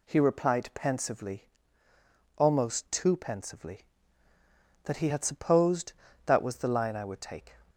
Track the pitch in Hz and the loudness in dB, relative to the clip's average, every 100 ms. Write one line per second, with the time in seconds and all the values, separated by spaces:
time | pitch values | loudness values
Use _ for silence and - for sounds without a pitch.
0 | _ 160 139 - 139 123 - - 143 127 | _ 4 4 2 0 0 -2 -6 -4 -4
1 | - 113 101 98 _ _ _ _ _ _ | -6 -8 -10 -12 _ _ _ _ _ _
2 | _ _ _ _ 151 143 117 - - - | _ _ _ _ 4 4 0 -4 -6 0
3 | 180 180 - 101 - - 80 95 _ _ | 0 0 -4 -10 -10 -14 -14 -14 _ _
4 | _ _ _ _ _ _ _ _ - 143 | _ _ _ _ _ _ _ _ -8 -4
5 | 160 147 - 143 - 170 175 175 - - | -2 -2 -6 -8 4 6 6 0 -6 -16
6 | - _ - 135 123 123 127 120 113 107 | -20 _ 2 2 2 -4 -2 0 -2 -4
7 | 101 95 - 85 - - _ | -8 -10 -12 -14 -16 -20 _